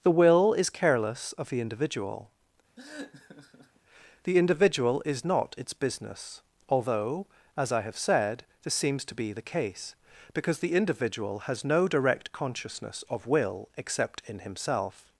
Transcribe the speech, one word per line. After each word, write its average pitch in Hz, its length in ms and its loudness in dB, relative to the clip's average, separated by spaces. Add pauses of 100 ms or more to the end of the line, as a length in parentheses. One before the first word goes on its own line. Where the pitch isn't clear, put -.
The 180 80 6
will 170 420 8
is - 180 0
careless 123 640 0
of - 180 -8
the 123 100 -2
individual: 110 680 -6 (1900)
the 180 160 4
individual 156 680 4
is 139 200 -4
not 170 340 0
its - 160 -10
business; - 680 -6 (280)
although, 127 560 0 (300)
as 131 160 -2
I 113 100 0
have 110 160 -8
said, 120 460 2 (180)
this - 140 -4
seems 139 300 -2
to 113 100 -14
be 110 160 -4
the 110 100 -10
case, - 540 -6 (360)
because 160 280 -2
the 175 140 -2
individual 117 680 0
has - 240 -6
no 165 240 2
direct 135 480 0
consciousness - 760 -8
of 110 160 -6
will 107 520 0
except - 480 -6
in 101 140 -10
himself. 101 680 -6 (140)